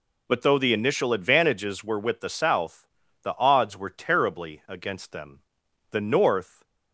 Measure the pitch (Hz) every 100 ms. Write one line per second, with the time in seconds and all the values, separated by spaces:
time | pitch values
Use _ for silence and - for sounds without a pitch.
0 | _ _ _ 123 147 143 131 107 123 143
1 | 131 110 90 147 165 101 104 95 110 107
2 | 113 113 - - 160 117 82 - _ _
3 | _ _ 98 - 131 139 110 95 95 -
4 | - 170 113 85 82 76 - 92 101 95
5 | - 85 73 69 _ _ _ _ _ 107
6 | 104 151 185 98 - _ _ _ _